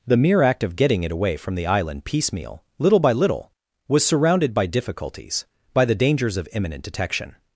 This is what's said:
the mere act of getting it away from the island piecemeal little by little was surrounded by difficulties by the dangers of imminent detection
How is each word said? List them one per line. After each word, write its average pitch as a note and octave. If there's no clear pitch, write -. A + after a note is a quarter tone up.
the B2
mere F3
act B2+
of F2
getting A#2
it E2
away E2+
from F#2+
the E2+
island E2
piecemeal E2+
little G3
by C#3
little B2
was D3
surrounded D#3+
by G#2
difficulties -
by C3
the A#2
dangers B2
of F2
imminent D#2+
detection -